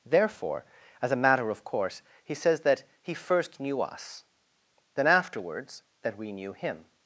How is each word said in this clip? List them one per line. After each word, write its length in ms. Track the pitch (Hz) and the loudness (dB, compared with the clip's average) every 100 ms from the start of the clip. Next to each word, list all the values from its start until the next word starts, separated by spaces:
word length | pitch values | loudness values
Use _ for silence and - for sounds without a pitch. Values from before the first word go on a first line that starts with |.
Therefore, 600 | 120 160 214 - 80 71 - - - - | 4 2 2 -2 -6 -6 -10 -20 -20 -6
as 100 | 123 | -2
a 100 | 131 | 4
matter 280 | 131 131 113 | 6 4 2
of 140 | 104 | -4
course, 380 | - 117 95 - _ - | -4 -4 -2 -6 _ -20
He 100 | - | -10
says 280 | 147 175 160 | 0 2 2
that 220 | 151 131 - _ | 2 0 -2 _
He 120 | - | -10
first 460 | 156 - 180 - - | -10 0 0 0 -6
knew 220 | 139 135 | -4 -2
us, 440 | 90 - - - _ _ _ _ _ _ _ | -4 -6 -16 -18 _ _ _ _ _ _ _
then 120 | - 143 | 0 4
afterwards 760 | 180 175 - 87 82 139 - _ _ | 4 2 -10 -8 -8 -10 -18 _ _
that 160 | 117 101 | -6 -6
we 140 | 107 | -10
knew 220 | 98 98 | -8 -10
Him. 320 | - 165 80 85 _ | -8 -8 -8 -16 _